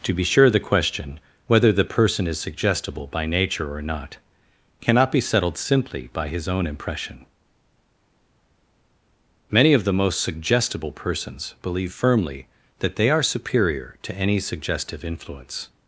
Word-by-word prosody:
To 95 - -1
be 90 - -1
sure, 135 +9 +7
the 105 -3 +3
question 75 -6 -1 0.3
whether 115 -1 +6
the 100 -1 +2
person 105 -4 +1
is 80 -1 -3
suggestible 70 - -3
by 80 +2 -4
nature 80 -3 -1
or 75 - -8
not 75 -1 -7 0.6
cannot 125 +3 +4
be 140 - +3
settled 95 -9 0
simply 130 - -1
by 80 -2 -4
his 80 +1 -6
own 90 0 -1
impression. 75 -2 -8 2.2
Many 145 +8 +7
of 125 - +4
the 100 -2 0
most 95 -1 +1
suggestible 80 -2 0
persons - - -6
believe 90 0 -4
firmly 90 - 0 0.3
that - - -2
they - - +3
are - - +3
superior 65 -2 0
to - - -8
any 100 +1 +1
suggestive 85 -4 -5
influence. 85 0 -9
90 Hz, 145 wpm, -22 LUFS, 80-110 Hz, 2.2 s, sure